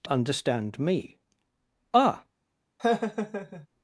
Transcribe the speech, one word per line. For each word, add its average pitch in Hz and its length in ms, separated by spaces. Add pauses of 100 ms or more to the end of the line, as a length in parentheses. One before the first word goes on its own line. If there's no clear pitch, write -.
Do - 60
understand 120 720
me?" 165 400 (760)
"Ah!" 247 300 (1600)